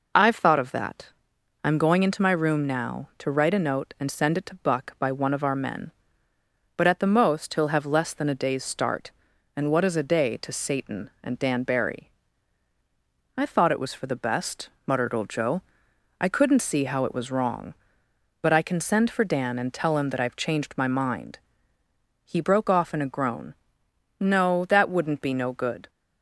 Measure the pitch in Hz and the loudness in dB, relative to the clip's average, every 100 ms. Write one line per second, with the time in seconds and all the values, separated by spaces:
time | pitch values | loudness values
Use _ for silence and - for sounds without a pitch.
0 | _ 175 214 226 175 151 127 120 101 - | _ 4 4 6 4 4 0 -6 -6 -10
1 | - _ _ _ _ _ 147 156 160 180 | -20 _ _ _ _ _ 0 2 4 4
2 | 190 190 190 175 160 151 143 127 120 127 | 2 2 0 2 2 0 -2 -2 -4 -8
3 | 143 _ - 143 156 202 156 135 - - | -12 _ -4 2 2 2 0 -2 -6 -8
4 | 139 - 151 165 - 190 151 123 - _ | -8 0 0 0 -4 -4 -2 -2 -4 _
5 | 135 135 135 143 139 135 127 - - _ | -4 0 -2 0 0 -2 -4 -8 -12 _
6 | _ _ _ _ _ _ _ - 175 180 | _ _ _ _ _ _ _ 2 2 4
7 | 196 214 208 156 - - 151 151 143 151 | 2 4 4 2 -2 -2 0 0 2 0
8 | 165 - 147 135 135 131 - - 123 113 | 0 -4 -4 -2 -2 -2 -6 -4 -2 -2
9 | - _ _ _ _ - 147 160 190 165 | -10 _ _ _ _ -6 0 2 2 0
10 | 143 170 131 113 - - - 139 - 104 | 0 2 2 -2 -8 -8 -4 -4 -4 -10
11 | - _ - 123 131 123 127 127 101 - | -10 _ -10 -4 -2 -2 0 -2 -2 -6
12 | _ _ _ _ _ _ _ _ _ _ | _ _ _ _ _ _ _ _ _ _
13 | _ _ _ - 285 - 170 - 131 - | _ _ _ -6 0 2 2 2 -4 -8
14 | 131 131 117 131 - - - _ - 131 | -6 -4 -2 -2 -4 -12 -16 _ -2 0
15 | 120 117 98 - 113 175 _ _ _ _ | 0 -2 -4 -4 -2 -4 _ _ _ _
16 | _ _ 185 - 277 269 - 151 135 135 | _ _ -2 2 4 4 2 -2 0 -2
17 | 131 127 120 131 123 104 - - _ _ | -2 -4 -4 -2 -2 -4 -12 -18 _ _
18 | _ _ _ _ 160 156 165 180 - 208 | _ _ _ _ 2 2 2 -4 0 2
19 | 233 - 208 143 127 123 123 - 165 151 | 2 0 0 0 0 -2 -6 -2 0 0
20 | 139 127 123 - - 156 - - 131 131 | 0 -2 -4 -4 -2 -2 -2 -2 -2 0
21 | 131 101 57 - _ _ _ _ _ _ | -2 -4 -8 -18 _ _ _ _ _ _
22 | _ _ _ 165 156 202 214 185 165 156 | _ _ _ -4 2 2 4 2 2 -4
23 | 139 - 131 113 - - _ _ _ _ | -4 -2 -2 -4 -12 -18 _ _ _ _
24 | _ _ 196 196 180 180 180 202 - 180 | _ _ 2 4 4 0 4 4 4 0
25 | 156 147 139 131 127 127 123 87 - _ | 0 -2 -2 -2 -4 -2 -4 -4 -14 _
26 | _ _ | _ _